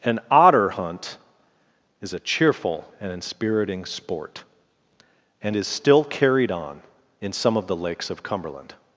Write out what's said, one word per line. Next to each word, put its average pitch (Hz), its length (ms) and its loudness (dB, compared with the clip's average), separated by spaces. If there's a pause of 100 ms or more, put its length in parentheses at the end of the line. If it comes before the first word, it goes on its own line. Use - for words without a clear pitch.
An 117 160 -2 (120)
otter 143 400 6
hunt 90 480 -8 (840)
is 98 120 -10
a 87 80 -8
cheerful 107 680 0 (140)
and 98 100 -8
inspiriting 98 720 -4
sport, - 600 -10 (960)
and 104 160 -4
is 101 100 -2
still 147 380 4
carried 131 480 2
on 73 300 -8 (400)
in 98 100 -6
some 113 240 0
of 98 120 -2
the 92 80 -2
lakes 85 340 -6
of 87 120 -8
Cumberland. 76 520 -8 (240)